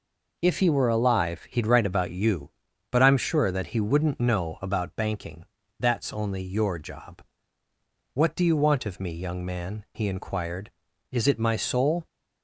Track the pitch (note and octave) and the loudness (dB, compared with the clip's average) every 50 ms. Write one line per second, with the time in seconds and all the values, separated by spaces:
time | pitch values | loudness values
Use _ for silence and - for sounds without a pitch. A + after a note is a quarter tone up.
0 | _ _ _ _ _ _ _ _ - F3+ E3+ - F#3+ F3 D3 C#3 C3 A#2 A#2 A2+ | _ _ _ _ _ _ _ _ 0 0 2 4 2 4 4 4 2 2 2 4
1 | A#2+ B2+ A#2+ G2+ F2 E2+ E2+ - - - - A#2+ A2 A2 A#2+ A#2+ G#2 G2 F#2 F#2+ | 4 4 4 4 2 0 -4 -8 -12 -4 -2 -2 2 4 4 4 4 2 0 0
2 | F2+ F2 F2 F2+ G2+ A2+ G2 D#2 C#2+ - _ _ _ _ _ _ _ _ - B2 | -2 -2 -2 0 2 2 2 0 -4 -12 _ _ _ _ _ _ _ _ 2 4
3 | B2+ C3+ C#3 B2+ - - - D#3 A#2 G2 F#2 F#2 F2+ - - A2+ G#2 G#2 C3 D3 | 6 6 4 4 0 0 0 0 0 0 0 -2 -4 -2 -2 -2 0 2 2 2
4 | D#3 D#3 C#3+ - A#2+ A#2+ A2+ F#2+ F2 E2 D#2 - - F#2+ G2 F#2 F2 E2 _ - | 2 0 0 0 0 2 2 0 0 -4 -6 -8 -4 -2 -2 -2 -4 -4 _ -4
5 | A2 G#2+ G#2+ - - E2 D#2+ D#2+ E2+ _ _ _ _ _ _ _ A2+ A#2+ A#2 - | -4 -4 -4 -6 -8 -14 -14 -14 -18 _ _ _ _ _ _ _ -2 -2 -2 -2
6 | - - - G#2+ G#2+ G2+ G2 F#2+ F#2+ F#2 F#2 G#2+ A2 G2+ F2 E2 D2+ D#2+ D2 D2 | -6 -8 -6 -4 -2 -2 -2 -4 -6 -4 -2 0 0 0 -2 -4 -8 -10 -12 -12
7 | - - F#2 - - _ _ _ _ _ _ _ _ _ _ _ _ _ _ _ | -14 -16 -18 -18 -20 _ _ _ _ _ _ _ _ _ _ _ _ _ _ _
8 | _ _ _ B2+ D#3 D#3 - - F3 E3+ D#3+ D3+ C#3+ D3+ D3 C3+ - G#2 F2+ - | _ _ _ 0 0 0 2 2 2 2 4 4 4 2 2 2 0 -6 -4 -4
9 | F#2+ F2+ E2 E2 F2+ F2 F2+ F2+ F2+ F2+ F2+ F2+ F2 F#2 G#2 G#2+ - _ _ - | -4 -4 -4 -4 -4 -4 -4 -4 -4 -4 -4 -4 -4 -6 -6 -8 -10 _ _ -2
10 | A2 G2+ F#2 F#2 - - - F2+ E2+ E2+ F2 F#2+ G2+ - _ _ _ _ _ _ | -2 -2 -2 -4 -4 -4 -4 -4 -2 -4 -4 -6 -8 -10 _ _ _ _ _ _
11 | _ _ - B2 G#2+ C3+ C3+ A#2 A2+ A2+ A2+ G#2+ - - - B2+ C3 D3 E3 F3 | _ _ -4 0 2 2 2 2 0 0 0 0 -4 -2 -2 0 0 0 0 -2
12 | D#3+ _ _ _ _ _ _ _ | -6 _ _ _ _ _ _ _